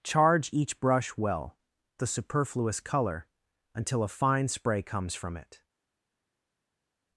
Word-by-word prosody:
Charge 155 -1 +5
each 150 -2 -1
brush 130 -1 +2
well, 105 -3 -3 0.4
the - - -1
superfluous 125 -7 -1
colour - - -1 0.5
until 115 +1 -1
a 105 - -2
fine 135 +4 +2
spray 110 -4 0
comes 95 -4 -5
from 85 -2 -7
it. 80 - -18
120 Hz, 115 wpm, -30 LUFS, 105-135 Hz, 0.5 s, Charge